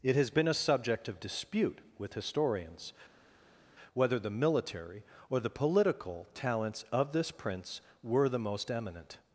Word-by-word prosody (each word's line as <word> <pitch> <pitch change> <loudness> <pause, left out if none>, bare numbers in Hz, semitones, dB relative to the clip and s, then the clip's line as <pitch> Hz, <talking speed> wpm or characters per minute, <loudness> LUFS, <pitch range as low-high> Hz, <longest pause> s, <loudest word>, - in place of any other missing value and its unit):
It 130 0 +4
has 140 -5 +4
been 160 +1 +4
a 160 - +5
subject 125 -8 +2
of 110 -5 -7
dispute - - -2 0.2
with - - -8
historians, 85 - -2 1.0
whether 125 -1 +3
the 105 0 -4
military 105 - 0 0.3
or 130 -1 +1
the 115 - -2
political 145 - +2
talents 110 -4 -2
of 140 +1 +2
this 165 +1 0
prince 95 -3 -6 0.2
were 135 +4 +3
the 125 -1 -1
most 105 +1 -3
eminent. 95 -8 -7
120 Hz, 150 wpm, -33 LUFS, 105-140 Hz, 1.0 s, a